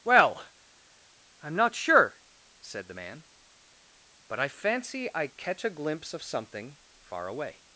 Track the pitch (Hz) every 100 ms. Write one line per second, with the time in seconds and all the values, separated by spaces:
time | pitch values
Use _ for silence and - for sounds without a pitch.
0 | 226 240 143 - - - - - - -
1 | - - - - 151 170 233 - - 302
2 | 127 - - - - - - 104 90 92
3 | 90 135 - - - - - - - -
4 | - - - 110 139 - 208 247 240 262
5 | 247 165 147 - - 190 226 160 151 160
6 | - 160 - 127 110 107 117 143 - -
7 | - 90 90 120 135 - -